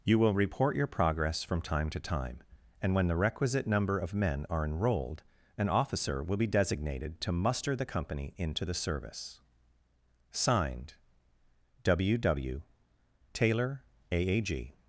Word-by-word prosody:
You 110 Hz, +2 st, +6 dB
will 110 Hz, -1 st, +6 dB
report 100 Hz, +8 st, +2 dB
your 140 Hz, -, +2 dB
progress 80 Hz, -, +1 dB
from 90 Hz, -3 st, -2 dB
time 80 Hz, -3 st, -1 dB
to -, -, -5 dB
time, 65 Hz, -1 st, -5 dB, 0.4 s
and 95 Hz, -2 st, +1 dB
when 95 Hz, -2 st, +4 dB
the 85 Hz, -, +1 dB
requisite 120 Hz, -, +1 dB
number 100 Hz, -2 st, +2 dB
of 95 Hz, +2 st, -5 dB
men 80 Hz, -8 st, 0 dB
are 80 Hz, -2 st, -1 dB
enrolled, 80 Hz, -, -1 dB, 0.3 s
an -, -, +1 dB
officer 70 Hz, 0 st, +1 dB
will 95 Hz, +6 st, -2 dB
be 115 Hz, +2 st, +2 dB
designated 80 Hz, -6 st, -1 dB
to -, -, -1 dB
muster 125 Hz, +10 st, +1 dB
the 135 Hz, +1 st, -3 dB
company 75 Hz, -, -5 dB
into 80 Hz, -3 st, -3 dB
the 90 Hz, -, -3 dB
service. 90 Hz, -, -5 dB, 0.9 s
(Signed) 65 Hz, +4 st, +1 dB, 0.9 s
W 100 Hz, +5 st, +4 dB
W 70 Hz, -, -1 dB, 0.7 s
Taylor, 125 Hz, +4 st, +1 dB, 0.3 s
A 90 Hz, +1 st, +1 dB
A 95 Hz, +5 st, +3 dB
G 65 Hz, -, -4 dB
90 Hz, 150 wpm, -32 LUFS, 75-110 Hz, 0.9 s, You